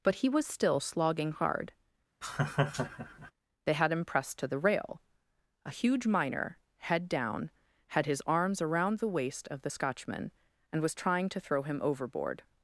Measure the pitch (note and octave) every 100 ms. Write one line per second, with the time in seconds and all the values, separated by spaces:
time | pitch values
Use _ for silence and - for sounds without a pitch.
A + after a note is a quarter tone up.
0 | - F#3+ C4 D4 D4 - F#3 C#3+ - -
1 | D#3+ D#3+ D#3 D#3 D#3+ - - _ _ _
2 | _ _ - - D3 - - - C#3+ -
3 | - - - _ _ _ - D3+ D#3+ E3
4 | E3 - - - C3 C3+ F#3 G#3 - -
5 | _ _ _ _ _ _ - - A#3+ C4+
6 | A3+ F#3+ C#3 - - - _ _ - E3+
7 | F3+ D3+ A#2 - C3 _ _ _ _ D#3+
8 | D#3 C#3 - E3 F#3 G3 D#3+ E3 F#3 G#3+
9 | A3+ E3+ B2+ - - C3 C#3+ - C#3 -
10 | - E2 - _ _ _ _ D#3+ D#3 -
11 | F#3+ F3+ F#3 F#3+ - C#3+ C#3+ D3 D3 C3+
12 | B2 - C#2+ - - _